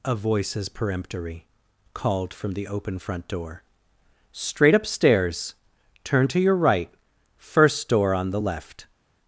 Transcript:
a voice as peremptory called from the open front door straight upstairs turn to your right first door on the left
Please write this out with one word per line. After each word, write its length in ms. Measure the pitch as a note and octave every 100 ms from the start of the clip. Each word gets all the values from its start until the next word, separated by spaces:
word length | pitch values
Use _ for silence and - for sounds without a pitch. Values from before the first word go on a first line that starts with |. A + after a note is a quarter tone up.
a 120 | -
voice 420 | A2+ A2 G#2+ G2 A2
as 100 | F#2+
peremptory 760 | - G#2 F#2 F#2 F#2 E2+ E2 _ _ _ _ _
called 400 | - A#2+ G2 F#2
from 200 | - G#2
the 140 | F#2+ G2
open 300 | G2+ - F#2
front 300 | - F2+ -
door 360 | F#2 E2 E2+ _ _ _ _ _ _ _
straight 440 | - - - D3+
upstairs 840 | G#3 G#3 - D3+ G#2 F2+ E2+ - _ _ _ _ _ -
turn 220 | C3+ C3
to 120 | F3+
your 160 | F#3 F#3+
right 340 | D3+ F#2+ E2+ _ _ _ _ _
first 480 | - - D3+ - -
door 240 | A2+ G2
on 160 | F#2 F#2
the 100 | G2+
left 480 | G#2 D#2+ - - - _ _ _